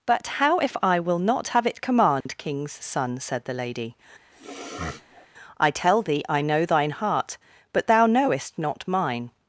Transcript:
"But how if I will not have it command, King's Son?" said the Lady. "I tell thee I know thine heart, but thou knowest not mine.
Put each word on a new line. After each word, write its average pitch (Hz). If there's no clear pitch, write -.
"But -
how 294
if -
I 185
will 170
not 220
have 240
it -
command, 185
King's 143
Son?" 127
said 131
the 131
Lady. 120
"I 151
tell 185
thee 151
I 147
know 151
thine 151
heart, 175
but -
thou 226
knowest 247
not 151
mine. 131